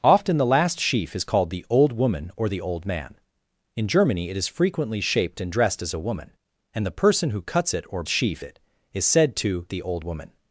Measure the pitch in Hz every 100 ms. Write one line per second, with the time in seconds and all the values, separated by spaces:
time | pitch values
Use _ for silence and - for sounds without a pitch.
0 | 131 196 - 160 123 135 170 - - 120
1 | 80 95 - 104 85 90 - 123 143 113
2 | 127 80 82 - 110 95 90 85 92 85
3 | 67 - _ _ _ _ _ - 104 180
4 | 175 90 87 95 - - 185 180 123 107
5 | - 117 87 - 90 104 110 - 85 82
6 | 82 78 67 _ _ _ _ 113 98 -
7 | 208 - 160 104 - 175 175 87 - 92
8 | 80 - 117 80 71 _ _ _ _ 98
9 | - 165 156 - 104 90 87 92 85 87
10 | 80 80 - _ _